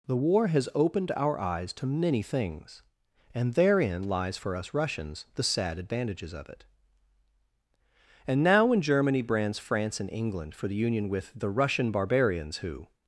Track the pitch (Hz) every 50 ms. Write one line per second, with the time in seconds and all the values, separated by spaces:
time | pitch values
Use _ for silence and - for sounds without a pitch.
0 | _ - 131 123 139 165 185 214 233 185 156 143 123 - - 143 151 170 - 202
1 | 185 175 - - 139 147 147 - 95 90 87 85 90 87 - - - 127 139 160
2 | 170 175 143 110 101 - - 135 110 87 78 76 - - - - _ _ _ _
3 | _ _ _ _ _ _ - 110 123 123 117 165 175 196 208 196 151 101 87 90
4 | 98 98 95 92 92 92 95 - - 101 90 92 92 - - 143 156 147 - -
5 | 78 76 76 - - _ _ - 131 - - 117 95 85 82 87 90 - 117 120
6 | 123 110 98 - 87 78 80 76 71 - - - - _ _ _ _ _ _ _
7 | _ _ _ _ _ _ _ _ _ _ _ _ _ _ _ _ _ _ _ _
8 | _ _ - _ - - 131 139 156 175 196 214 226 247 247 208 151 147 143 139
9 | 139 139 135 131 120 117 113 107 107 104 104 - - - 117 107 107 110 - -
10 | 101 95 - 110 113 113 95 90 78 80 - - - 101 101 104 113 117 117 110
11 | 104 98 98 95 - - - 117 117 101 98 120 139 139 - - 127 113 101 101
12 | 98 92 123 131 131 107 90 82 76 78 76 - - 87 71 65 80 _ _ _
13 | _